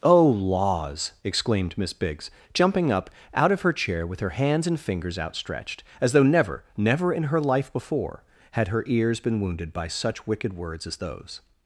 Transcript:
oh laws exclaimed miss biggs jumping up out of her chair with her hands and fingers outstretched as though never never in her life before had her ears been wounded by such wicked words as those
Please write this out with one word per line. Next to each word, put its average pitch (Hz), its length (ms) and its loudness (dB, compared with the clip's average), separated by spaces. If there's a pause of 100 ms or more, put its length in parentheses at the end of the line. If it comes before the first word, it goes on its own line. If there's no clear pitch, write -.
oh 170 220 8
laws 95 840 0 (120)
exclaimed 98 540 -2
miss 95 160 -4
biggs 78 380 -6 (240)
jumping 180 360 2
up 92 200 0 (240)
out 160 160 4
of 190 100 -2
her 180 100 2
chair 85 360 -4
with 90 120 -8
her 95 120 -2
hands 147 340 0
and 170 140 0
fingers 90 400 -4
outstretched - 640 -8 (180)
as 123 100 2
though 139 120 6
never 135 400 2 (120)
never 151 380 2
in 165 120 -2
her 156 160 0
life 139 300 0
before 143 520 -6 (300)
had 110 160 0
her 110 180 0
ears 113 320 2
been 113 220 0
wounded 87 320 -4
by 85 140 -6
such - 380 -6
wicked 107 280 -2
words 85 340 -8
as - 100 -8
those - 440 -10 (240)